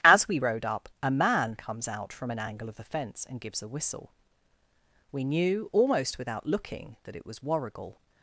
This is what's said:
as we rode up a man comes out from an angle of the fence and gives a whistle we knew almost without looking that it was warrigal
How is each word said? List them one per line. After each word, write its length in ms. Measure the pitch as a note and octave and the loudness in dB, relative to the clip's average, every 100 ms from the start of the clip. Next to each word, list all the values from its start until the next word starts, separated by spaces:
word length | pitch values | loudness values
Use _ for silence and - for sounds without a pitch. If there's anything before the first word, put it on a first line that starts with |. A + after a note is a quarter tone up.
as 240 | E3 G3+ - | 12 10 8
we 120 | D#3+ | 0
rode 280 | B2+ A2+ | 0 0
up 220 | A2 G#2+ - _ | -2 -4 -8 _
a 80 | C3+ | 0
man 440 | C3+ A3 A3+ A#2 | 4 4 2 0
comes 340 | A2 - A2+ A2+ | -4 -10 -8 -6
out 240 | G#2+ G2 | -6 -10
from 180 | - B2 | -8 -6
an 80 | A2+ | -4
angle 300 | A2 G#2+ A2+ | -6 -8 -10
of 80 | G#2+ | -12
the 80 | |
fence 420 | A2 D#3+ B2+ - - | -8 -6 -6 -10 -10
and 120 | B2+ | -10
gives 200 | A2 - | -8 -8
a 60 | G#2+ | -8
whistle 440 | C#3 - - - _ _ _ _ _ _ _ _ _ _ | -6 -6 -8 -14 _ _ _ _ _ _ _ _ _ _
we 140 | C#3 | -6
knew 440 | C3 D#3 F3+ G3+ A3 | 0 2 2 0 2
almost 460 | G#3 C4 G3 C3 - | 4 4 2 0 -6
without 280 | B2 A2 - | -6 -6 -4
looking 480 | G3+ - - - A2+ | -4 -4 -12 -12 -16
that 120 | - | -14
it 100 | - | -14
was 180 | - A2 | -12 -12
warrigal 560 | C3+ D#3+ A#2 - F#2 - _ _ | -4 -2 -4 -10 -14 -16 _ _